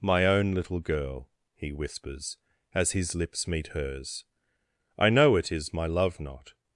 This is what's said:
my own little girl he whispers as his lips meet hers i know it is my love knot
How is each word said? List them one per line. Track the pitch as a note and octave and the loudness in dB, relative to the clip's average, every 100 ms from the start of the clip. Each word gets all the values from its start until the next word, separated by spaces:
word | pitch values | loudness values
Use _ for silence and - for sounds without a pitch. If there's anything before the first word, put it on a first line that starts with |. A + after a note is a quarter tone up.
my | G2 F2+ | 2 4
own | F#2 G2 G2 | 4 4 2
little | F#2 - F2+ | 0 -2 -6
girl | E2 D2+ C2+ C2 C2 _ _ | -2 -2 -4 -8 -14 _ _
he | _ D2+ | _ -10
whispers | C#2+ D2 - C#2+ C#2 - - _ _ _ | -6 -8 -8 -14 -12 -12 -14 _ _ _
as | F#2+ F2 | -2 0
his | G2 F2 | 0 -2
lips | F2 E2+ - - | -4 -4 -6 -4
meet | E2 D2+ | -4 -4
hers | D#2+ C#2 C2+ C2+ - - _ _ _ _ _ _ - | -6 -6 -8 -12 -14 -18 _ _ _ _ _ _ 2
i | G#2+ | 4
know | A#2+ D3 | 8 8
it | F#2+ - | 6 2
is | E2 D2+ | -6 -4
my | E2 | -4
love | E2 E2+ F#2 - | 0 2 0 -2
knot | D2 C2 - _ _ | -12 -12 -20 _ _